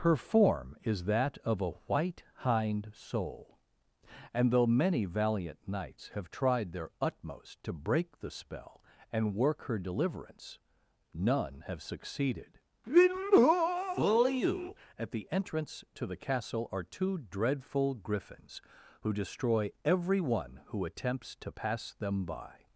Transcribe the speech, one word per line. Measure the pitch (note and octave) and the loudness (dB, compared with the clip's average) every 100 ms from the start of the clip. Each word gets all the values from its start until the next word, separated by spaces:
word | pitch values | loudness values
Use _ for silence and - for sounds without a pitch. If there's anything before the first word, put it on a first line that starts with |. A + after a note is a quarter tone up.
Her | E3+ | 4
form | D#3 - A3 F3+ D2+ C2 C#2+ | 2 2 6 6 4 -4 -6
is | A#2 G2 | -2 0
that | F2+ G#2+ C#3 - | 2 2 0 -2
of | - G2+ | -2 0
a | F#2 - | -2 -4
white | - C#3+ F3+ - - - | -2 0 0 -6 -20 -4
hind; | B2+ A2+ A2 G#2 G#2 | 0 2 2 -2 -6
soul | - - A2+ E2 A#1+ - _ _ _ _ _ - - - | -16 -4 -2 -2 -6 -16 _ _ _ _ _ -20 -20 -6
and | A#2+ B2 | 2 4
though | B2 | 6
many | A#2 A#2+ F3+ D#3 | 6 4 4 2
valiant | F#2+ F#2 A2 G#2+ E2+ D#2 - | 0 0 0 0 -4 -8 -6
knights | G2 D2+ - - | -6 -6 -12 -10
have | G#2 F2 | -8 -8
tried | - C3 B2+ F#2+ | -2 0 0 -2
their | F2 D#2+ _ | -8 -8 _
utmost | D#3 - D#2+ C#2+ - - | -6 -4 -12 -12 -16 -12
to | - | -8
break | E2 E2 C#3 F3 _ | -6 0 0 0 _
the | F#2+ | -10
spell | - - C#2+ - - _ - - | -10 -12 -12 -12 -20 _ -20 -6
and | A2+ A2 | -2 0
work | G2 C#3 D3+ | 2 0 0
her | - A2 | -4 -4
deliverance, | F2+ F#2+ F3 G#2 - - - - _ _ _ _ _ | -2 -2 -2 -4 -12 -16 -18 -20 _ _ _ _ _
none | E2 G2+ C3+ D#2 C#2 | -2 0 2 -2 -8
have | - E2 | -8 -8
succeeded; | - F2+ - - C#3 B2+ - - _ _ | -6 -10 -8 -2 -2 -2 -8 -20 _ _
fool | - D#4+ F4+ F#4 G4 F#4+ B3+ F4+ E4 F4+ F#4+ F4+ E3 A3+ B3+ | 4 6 6 2 6 8 8 6 2 0 -4 0 2 4 4
you, | C4 F3+ D#2+ - - - - | 2 0 0 -6 -12 -20 -10
at | G2+ | -6
the | A2 - | -6 -2
entrance | F#3 F#3+ D#3+ D3+ - - | -4 -2 -4 -6 -12 -18
to | - A2 | -8 -6
the | |
castle | G#2 - C3 - A#2 A#2 | -6 -4 -4 -2 -4 -4
are | F#2+ | -6
two | F2 - F#3+ F#3+ | -6 -4 -2 -2
dreadful | G#2+ G2 A#2 C#3+ - C#3+ C#3 | -6 -2 0 0 -2 0 0
griffins | B2 F#2+ G#2 - - - - - - - - | -2 -2 -4 -4 -20 -16 -18 -20 -20 -20 -6
who | G#2+ | -2
destroy | G#2 F#2+ - B2 A2+ G#2 - | 0 -2 -2 2 2 0 -2
every | D3 F3+ F3 G3 | 0 2 2 0
one | D#3 A2 B1+ C2 - | 2 0 -2 -14 -8
who | G#2+ | -4
attempts | E2+ - B2+ B2+ - | -4 -2 -4 -4 -8
to | - G2+ | -10 -10
pass | - G#2+ A#2 - | -6 -4 -4 -8
them | - G2+ G2 E2+ | -6 -2 -2 -2
by." | A#1+ - - _ | -6 -10 -18 _